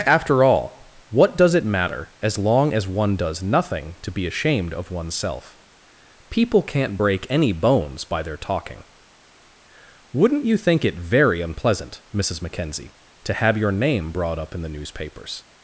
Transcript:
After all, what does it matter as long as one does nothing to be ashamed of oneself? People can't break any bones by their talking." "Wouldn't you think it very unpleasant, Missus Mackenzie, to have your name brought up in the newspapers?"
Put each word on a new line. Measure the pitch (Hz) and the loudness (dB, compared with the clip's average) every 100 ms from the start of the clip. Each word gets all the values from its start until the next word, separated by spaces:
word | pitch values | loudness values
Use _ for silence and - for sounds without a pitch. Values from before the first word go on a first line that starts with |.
After | - 160 - 131 | 4 2 4 6
all, | 131 101 - - - - - | 6 4 0 -14 -20 -20 -2
what | 110 196 - | 4 4 6
does | 180 | 4
it | 170 | 6
matter | 107 98 90 65 - - | 2 0 0 -4 -12 -4
as | 110 107 | -4 0
long | 101 123 147 | 2 4 4
as | 110 95 | 0 -2
one | 95 104 | 0 0
does | 98 85 80 | 0 -2 -4
nothing | 92 143 170 80 76 85 | 0 0 0 -6 -8 -12
to | - | -8
be | 95 | -6
ashamed | 87 - 151 135 85 | -4 -2 0 0 -2
of | 78 90 | -6 -8
oneself? | 87 82 - 98 62 - - _ _ _ _ _ _ _ | -8 -6 -6 -6 -8 -14 -20 _ _ _ _ _ _ _
People | - 233 214 | -2 2 2
can't | - 143 123 101 | 2 -2 -2 0
break | 104 98 - | 0 0 0
any | 143 143 | 2 2
bones | 85 107 131 73 67 | 2 2 2 0 -10
by | - 82 | -8 -6
their | 80 76 | -6 -10
talking." | - 92 - - - _ _ _ _ _ _ _ _ - - - _ | -6 -6 -6 -18 -20 _ _ _ _ _ _ _ _ -20 -20 -20 _
"Wouldn't | 123 226 285 | 2 2 2
you | 233 214 | 0 0
think | - 165 | 2 2
it | 104 82 | 0 -2
very | 85 123 139 85 | 0 4 4 2
unpleasant, | 82 80 123 101 - - _ | -4 -2 -2 -2 -6 -16 _
Missus | 104 98 87 | -4 -4 -6
Mackenzie, | 85 - 80 - 60 _ _ _ | -8 -8 -8 -10 -14 _ _ _
to | - | -6
have | 92 113 110 | 0 0 2
your | 104 | 0
name | 98 139 120 80 | 0 0 0 -4
brought | 85 85 80 | -4 -4 -4
up | 78 | -8
in | 90 | -8
the | 80 | -8
newspapers?" | 76 73 - 76 - - - - _ | -8 -12 -10 -12 -12 -14 -16 -16 _